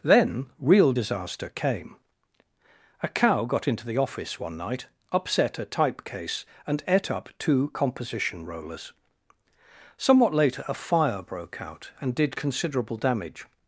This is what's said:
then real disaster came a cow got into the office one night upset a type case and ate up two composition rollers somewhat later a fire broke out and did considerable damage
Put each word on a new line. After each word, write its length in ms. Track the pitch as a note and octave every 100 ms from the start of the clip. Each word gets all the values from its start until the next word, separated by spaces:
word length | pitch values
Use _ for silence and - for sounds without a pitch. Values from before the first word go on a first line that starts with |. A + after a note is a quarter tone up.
then 440 | D3 A3+ B2 F2 C3 _
real 360 | B2+ G3+ D3+
disaster 580 | B2 A2 G2+ F2+ - F#2
came 480 | - C#3+ G2+ D#2 - _ _ _ _ _ _ _ _ _ _
a 60 | -
cow 360 | - A#3+ C3+
got 220 | A#2+ C3+ -
into 200 | A2+ A#2
the 100 | A#2
office 420 | C3+ - E2+ -
one 180 | E2+ E2
night 300 | F2+ C3 - _ _
upset 460 | F3+ - - B2+ -
a 60 |
type 400 | A2 - D3 B2+
case 400 | - G2 E2 - - - -
and 160 | D3 -
ate 240 | F#3+ -
up 200 | G2 - _
two 320 | - C3+ C#3+
composition 760 | - C3+ C3 A#2+ A2 - E2+
rollers 480 | E2 E2 D#2+ E2 - _ _ _ _ _ _ _ _ - - _
somewhat 360 | - C4 A3+
later 320 | D#3 D3 - -
a 60 |
fire 480 | - - E3+ D3 G2+
broke 380 | F2+ F#2 E2+ -
out 300 | E2+ D#2 - -
and 140 | C3+
did 220 | B2 D3 -
considerable 600 | D3 - E3 C3+ A2+ A2+
damage 500 | C3+ A#2 E2 - - _